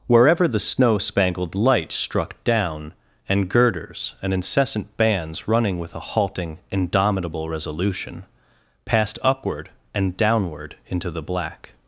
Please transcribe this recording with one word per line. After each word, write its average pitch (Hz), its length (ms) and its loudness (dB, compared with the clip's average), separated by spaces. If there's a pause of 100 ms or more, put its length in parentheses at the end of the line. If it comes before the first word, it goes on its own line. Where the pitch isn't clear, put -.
Wherever 147 400 6
the 113 120 0
snow 117 380 2
spangled 90 580 -2
light 104 360 2
struck - 520 -4
down, 80 500 -2 (360)
and 98 180 2
girders, 101 720 0
and 95 120 -2
incessant 104 640 -2
bands 90 500 0
running 107 320 2
with 82 160 -8
a 82 40 -8
halting, 87 600 -2 (120)
indomitable 92 800 0
resolution, 82 760 -4 (600)
passed 110 380 0
upward 87 480 -2 (220)
and 95 220 -2
downward 92 600 0 (100)
into 90 240 -4
the 80 120 -6
black. 85 500 -6 (140)